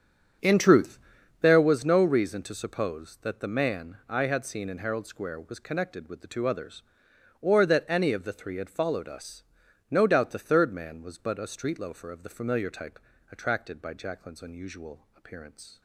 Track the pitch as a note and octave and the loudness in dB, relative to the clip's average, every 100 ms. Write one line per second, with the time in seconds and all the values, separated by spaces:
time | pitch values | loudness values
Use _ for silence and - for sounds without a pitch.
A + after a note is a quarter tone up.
0 | _ _ _ _ F#3 G3+ G3 C3+ - - | _ _ _ _ 2 6 8 8 6 -14
1 | - _ _ _ E3 E3 D#3 C#3 D3 F3+ | -20 _ _ _ 6 8 6 2 4 4
2 | F3+ C3+ G2 G2+ - G#2 G#2+ - G2+ D#2 | 4 2 0 -4 -10 -10 -8 -4 -4 -4
3 | E2 - A2+ - G#2 A#2 C#3 F#2+ E2 F#2+ | -14 -10 -8 -6 -4 -2 -2 -4 -10 -18
4 | - A#2 C3+ C#3 B2+ G#2+ G2 F2+ A2 A2+ | -8 -4 -2 -4 -6 -10 -8 -8 -6 -6
5 | G#2 - F#2 D#2+ E2 A#2 - D#3 F3+ F#2 | -8 -10 -8 -8 -12 -16 -6 -6 -6 -8
6 | D#2+ E2+ - A#2+ B2 F#2+ D2 - _ _ | -14 -16 -10 -4 -2 -4 -10 -18 _ _
7 | _ _ _ _ E3+ G#3 F3+ D#3 - F3 | _ _ _ _ 2 4 6 4 2 0
8 | F3 G#2 G2 - G2+ F#2 F#2+ - E3 A#2+ | 0 0 -4 -8 -8 -8 -6 -4 -2 -2
9 | D#2 C#2 - - _ _ _ _ _ D#3 | -6 -14 -16 -18 _ _ _ _ _ 2
10 | G#3+ D3+ A#2 - - D#3+ D#3 F2+ D#2+ D#2+ | 4 4 2 -6 2 4 4 -2 -12 -14
11 | E2+ E2+ A2+ G2+ G#2+ - C3+ - F2+ - | -16 -8 -6 -6 -8 -8 -8 -6 -10 -12
12 | E2+ E2+ E2+ - A#2+ B2 F#2+ - D2+ - | -14 -14 -16 -8 -2 -2 -2 -8 -14 -14
13 | _ _ _ - - A#2 - D#2 E2 E2 | _ _ _ -10 -4 -4 -6 -12 -12 -10
14 | F#2+ F2+ F2+ D#2+ F2 E2+ F#2 F2+ D#2+ C#2+ | -10 -10 -14 -16 -16 -12 -14 -12 -14 -16
15 | _ _ - F2+ D2+ - - - | _ _ -20 -18 -18 -20 -20 -20